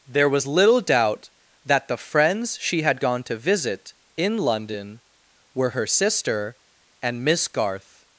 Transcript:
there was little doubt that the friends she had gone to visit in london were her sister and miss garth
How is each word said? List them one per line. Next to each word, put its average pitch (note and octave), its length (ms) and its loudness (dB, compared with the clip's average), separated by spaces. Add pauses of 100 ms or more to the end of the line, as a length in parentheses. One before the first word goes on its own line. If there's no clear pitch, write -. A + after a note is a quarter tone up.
there C#3+ 220 2
was C3+ 180 0
little G3+ 340 4
doubt A#2+ 480 0 (360)
that C#3 220 0
the B2 100 -2
friends F#3 600 0
she E3 220 -2
had C#3+ 180 0
gone B2 240 -2
to A#2+ 140 -6
visit B2+ 560 -2 (220)
in G#3 220 -2
london A2 640 -4 (520)
were B2+ 180 0
her A#2 140 -2
sister A#2+ 720 -2 (440)
and A#2+ 220 -4
miss D#3+ 240 2
garth G2 580 -6 (140)